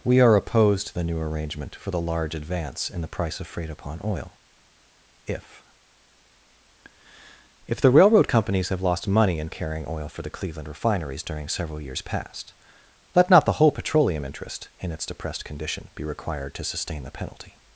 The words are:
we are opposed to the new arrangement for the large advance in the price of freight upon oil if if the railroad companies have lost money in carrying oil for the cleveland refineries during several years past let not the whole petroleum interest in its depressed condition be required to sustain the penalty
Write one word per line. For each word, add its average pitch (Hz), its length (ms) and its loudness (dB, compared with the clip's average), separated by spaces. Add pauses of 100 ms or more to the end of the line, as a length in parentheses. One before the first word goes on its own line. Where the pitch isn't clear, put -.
we 127 160 6
are 120 160 8
opposed 104 520 4
to - 80 -14
the 87 80 -2
new 82 160 -2
arrangement 78 560 -4
for - 160 -8
the 85 100 -2
large 82 320 -2
advance 78 560 -6
in 87 120 -6
the 80 60 -4
price - 320 -6
of 90 60 -8
freight 82 240 -8
upon - 340 -10
oil - 340 -6 (880)
if - 360 -10 (2000)
if - 140 -2
the 131 100 8
railroad 190 360 8
companies 101 420 2
have 92 120 -2
lost 90 260 0
money 98 300 4
in 78 120 -4
carrying 80 380 -6
oil 78 200 -4
for - 160 -10
the - 80 -6
cleveland 80 360 -8
refineries 76 540 -2
during 76 260 -6
several 78 320 -6
years 65 220 -8
past - 540 -8 (580)
let 180 160 4
not 175 160 8
the 101 80 2
whole 151 180 6
petroleum 90 540 0
interest - 440 -10 (100)
in 90 120 -4
its 78 140 -8
depressed - 400 -8
condition 76 480 -8
be - 100 -8
required 73 520 -6
to - 80 -8
sustain 76 400 -6
the 65 80 -12
penalty - 500 -12 (140)